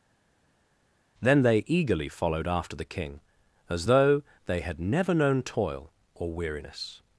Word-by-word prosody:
Then 135 +6 +6
they 115 -4 +5
eagerly 150 - 0
followed 80 +1 -3
after 85 -1 -3
the - - -8
king 70 0 -9 0.5
as 85 +5 -3
though 140 +3 +6 0.2
they 90 -1 -2
had 85 -3 -7
never 175 - 0
known 140 -4 +3
toil 70 - -4 0.2
or 85 -1 -7
weariness. 75 -4 -8
90 Hz, 135 wpm, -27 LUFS, 80-135 Hz, 0.5 s, Then